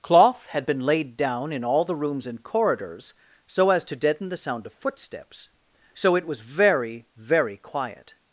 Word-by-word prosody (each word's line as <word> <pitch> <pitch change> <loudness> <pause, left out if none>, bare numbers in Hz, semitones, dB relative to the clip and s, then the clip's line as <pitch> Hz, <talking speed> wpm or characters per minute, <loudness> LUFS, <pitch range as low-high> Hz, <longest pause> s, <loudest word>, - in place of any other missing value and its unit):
Cloth 235 +8 +6
had 145 -3 -4
been 145 -2 -1
laid 145 -1 0
down 140 +1 -2
in 135 -5 -5
all 145 +7 +2
the 180 0 -3
rooms 145 -3 -3
and 115 -2 -10
corridors 225 +5 -1 0.3
so 185 +1 +4
as 180 -4 +4
to 150 - -6
deaden 150 +7 -1
the 180 - -5
sound 120 -7 -2
of - - -15
footsteps, 275 0 -5 0.5
so 185 -2 +4
it 180 -2 0
was 145 -7 -6
very, 120 - +2
very 115 -1 +1
quiet. - - -8
150 Hz, 180 wpm, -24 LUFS, 125-180 Hz, 0.5 s, Cloth